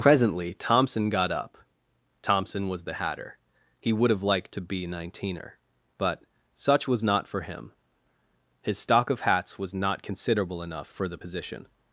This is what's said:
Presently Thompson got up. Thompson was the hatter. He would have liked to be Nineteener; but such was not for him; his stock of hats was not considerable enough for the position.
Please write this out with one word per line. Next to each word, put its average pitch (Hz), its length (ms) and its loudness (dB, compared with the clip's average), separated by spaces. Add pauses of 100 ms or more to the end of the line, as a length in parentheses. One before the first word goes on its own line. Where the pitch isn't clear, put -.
Presently 98 540 4
Thompson 117 560 2
got 90 200 0
up. - 280 -6 (640)
Thompson 98 440 0
was 90 180 -4
the 80 80 -6
hatter. 80 440 -6 (420)
He 113 140 0
would 113 160 4
have 101 140 2
liked 98 300 0
to 101 80 -6
be 90 260 -6
Nineteener; 87 720 -8 (400)
but 90 240 0 (320)
such - 320 2
was 120 160 2
not 101 240 2
for 98 140 -4
him; 80 300 -12 (920)
his 104 160 -2
stock 120 320 4
of 101 80 0
hats - 400 0
was 95 160 -6
not 98 260 0
considerable 92 640 -2
enough 82 240 -8
for - 200 -4
the 85 120 -8
position. 87 500 -10 (260)